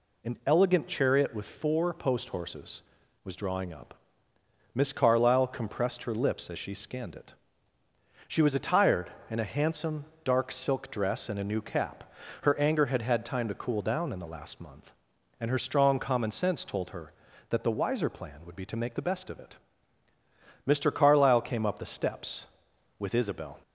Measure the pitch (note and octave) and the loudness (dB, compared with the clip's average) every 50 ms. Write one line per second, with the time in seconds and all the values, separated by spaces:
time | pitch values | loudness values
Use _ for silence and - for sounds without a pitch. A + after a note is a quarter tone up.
0 | _ _ _ _ _ A#2 A#2+ - _ C#3+ D3+ E3+ G3 F#3 F3+ E3 - - - - | _ _ _ _ _ -6 -6 -2 _ 4 6 6 6 6 4 2 2 -2 0 2
1 | C3+ C3 C3 C#3 C#3+ - - G#2+ G#2 - - - - D3+ D#3 D#3+ E3+ F3 E3+ - | 4 4 6 4 4 2 -2 -6 -6 -6 -10 -4 -2 0 2 2 0 0 -2 -2
2 | - C#3 B2+ A#2+ - - - F2+ E2+ - - D2+ - - - - _ _ _ _ | 0 0 0 0 -2 -6 -6 -6 -6 -6 -10 -12 -12 -12 -14 -14 _ _ _ _
3 | _ _ _ _ _ F#2+ F2+ - G#2 F#2 F#2 F#2 F#2+ F2+ E2 D2 - _ - _ | _ _ _ _ _ -12 -8 -6 -4 -4 -2 -2 -4 -6 -8 -12 -14 _ -20 _
4 | _ _ _ _ _ _ _ _ _ _ _ _ _ _ _ A2+ C#3+ - - - | _ _ _ _ _ _ _ _ _ _ _ _ _ _ _ 0 0 0 2 4
5 | C#3 A#2 A#2 A#2 A#2+ A#2+ B2+ C3 C3 B2 - - A2+ G2+ - - A#2+ B2 - - | 4 6 6 6 6 4 4 4 2 0 -2 -6 -6 -6 -2 -2 -2 -2 -2 -6
6 | - B2 A2 A2 C3 B2+ F2+ - - - F2 - - G2 G2 - - - - B2+ | -6 -4 -2 0 0 0 0 -2 -8 -8 -8 -8 -8 -8 -8 -8 -8 -8 -8 -8
7 | A#2+ F2+ - - - - - _ _ _ _ _ _ _ _ _ _ _ _ _ | -8 -10 -12 -14 -16 -18 -20 _ _ _ _ _ _ _ _ _ _ _ _ _
8 | _ _ _ - - _ - D#3+ D#3 D3 C3 C3+ - - F3+ G3 G#3 D#3 G#2 F2 | _ _ _ -20 -16 _ 2 4 4 4 4 0 0 4 4 6 6 6 4 2
9 | F2 - - - - - A#2 A2+ A2 F#2 - C#3+ D3 D#3+ D#3+ - - D#3+ D#3 D3+ | 0 -8 -12 -20 -10 -6 -4 -4 -4 -2 0 0 0 0 0 -2 -4 -4 -4 -4
10 | C#3+ - - _ _ C3+ B2+ C3 B2 - - - - - C3+ B2+ - - - G#2 | -8 -12 -20 _ _ 2 2 2 2 -2 -6 -4 0 0 0 0 -2 -8 -2 0
11 | G2 F#2+ A2 - - - G#2 G2+ G2 G2+ G#2+ A2 G#2 - - D3 G#2 D2 - - | 0 0 0 -2 -4 -4 -4 -4 -2 -2 -2 -4 -4 -2 -2 -2 -2 -2 -6 -16
12 | - - - - - - - - - C#3+ C#3+ C#3+ D3 D3+ D#3+ D3+ D3 A#2+ C3+ A#2+ | -20 -20 -20 -18 -16 -16 -16 2 2 2 4 4 2 2 4 2 2 2 2 -2
13 | A2 B2 B2 A2+ A2 - A#2 B2 A#2 G#2+ G2 - - - A2+ G#2+ G2 G#2+ A#2+ D3+ | 2 2 0 0 0 -4 -4 -2 -2 -2 -4 -4 -4 -2 -2 -2 -2 -2 -2 -2
14 | F3 D3+ G2+ F#2 F2+ D#2+ E2 D2+ D#2 - - _ F2 D2+ C2 - - - _ _ | -2 -4 -6 -6 -8 -10 -10 -12 -12 -14 -14 _ -14 -14 -14 -18 -20 -20 _ _
15 | _ _ _ _ _ _ _ _ A#2+ A2+ B2+ B2+ - - - C#3+ C#3 C#3 C3+ B2+ | _ _ _ _ _ _ _ _ -4 -2 -2 -2 -2 0 2 4 6 6 4 2
16 | - - C3 A#2+ A#2 G#2+ - - - A2 A2 - - - - G2 F2+ - - F2 | 0 0 0 0 0 -2 -2 -2 -2 -2 -2 -2 -6 -4 -4 -4 -4 -4 -8 -12
17 | D#2 - _ _ _ - - - _ _ - A2+ - A#2+ A2 A#2 D#3+ G#3+ C4+ A3+ | -12 -12 _ _ _ -20 -20 -20 _ _ -4 0 0 0 0 2 0 0 0 0
18 | F3+ A#2+ - - F#2+ D#2 D2 D2+ E2+ E2+ F2 - F#2+ - - A2+ A#2 B2 B2 - | -2 -2 -2 -6 -12 -12 -12 -14 -16 -14 -10 -10 -8 -6 -4 -4 -4 -2 -4 -4
19 | C#3 F3 F#3+ - - - E2 - C2 - - - _ _ _ _ _ _ _ _ | -4 -2 -4 -4 -6 -10 -12 -12 -14 -18 -20 -20 _ _ _ _ _ _ _ _
20 | _ _ _ _ _ _ _ _ _ - - _ _ C3+ D3 - - D3+ - - | _ _ _ _ _ _ _ _ _ -20 -20 _ _ 2 2 4 2 0 2 4
21 | D3 C#3+ D3 D3 C#3 C3+ B2 A#2+ A#2 - B2 A2+ A2 G#2 - - - - - - | 6 6 6 6 6 6 6 4 2 0 -2 0 0 -2 -2 -4 -8 -8 -4 -2
22 | - A2 A2 - - - - - - _ _ _ _ _ _ _ _ _ _ _ | -2 -4 -4 -4 -10 -10 -10 -10 -12 _ _ _ _ _ _ _ _ _ _ _
23 | G2+ F#2 - A#2+ A#2 G2+ F2 - D#2 C#2+ C#2 - _ _ | -6 0 0 0 0 0 -4 -6 -10 -12 -12 -18 _ _